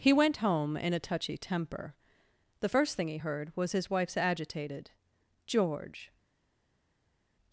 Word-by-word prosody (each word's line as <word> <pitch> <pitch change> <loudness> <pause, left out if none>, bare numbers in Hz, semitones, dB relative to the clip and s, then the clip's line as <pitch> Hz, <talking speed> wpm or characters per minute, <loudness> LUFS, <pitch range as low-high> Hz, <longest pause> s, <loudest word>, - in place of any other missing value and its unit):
He 275 0 +9
went 300 +1 +6
home 155 -8 +1
in 175 0 0
a - - 0
touchy 165 +1 -3
temper. 165 -4 -5 0.7
The 205 - +1
first 275 +7 +3
thing 180 -4 -1
he 155 0 -5
heard 155 0 -5
was 180 -1 -1
his 190 -2 0
wife's 185 -2 0
agitated: 155 -5 -2 0.6
"George! 180 -11 -1
175 Hz, 135 wpm, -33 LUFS, 155-195 Hz, 0.7 s, He